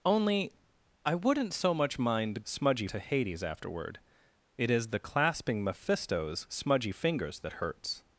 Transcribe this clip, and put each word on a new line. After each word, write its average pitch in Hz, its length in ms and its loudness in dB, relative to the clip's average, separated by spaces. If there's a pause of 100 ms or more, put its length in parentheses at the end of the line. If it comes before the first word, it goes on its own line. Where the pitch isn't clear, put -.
Only, 208 480 2 (540)
I 147 80 4
wouldn't 226 400 2
so 180 200 2
much 147 260 0
mind 110 460 2
smudgy 123 440 2
to 98 120 -4
Hades 95 440 -2
afterward; 80 560 -6 (580)
it 120 140 2
is 117 160 2
the 107 120 -2
clasping 143 640 0
Mephisto's 90 880 -2
smudgy 127 440 0
fingers 117 480 -2
that 80 120 -8
hurts." - 520 -6 (140)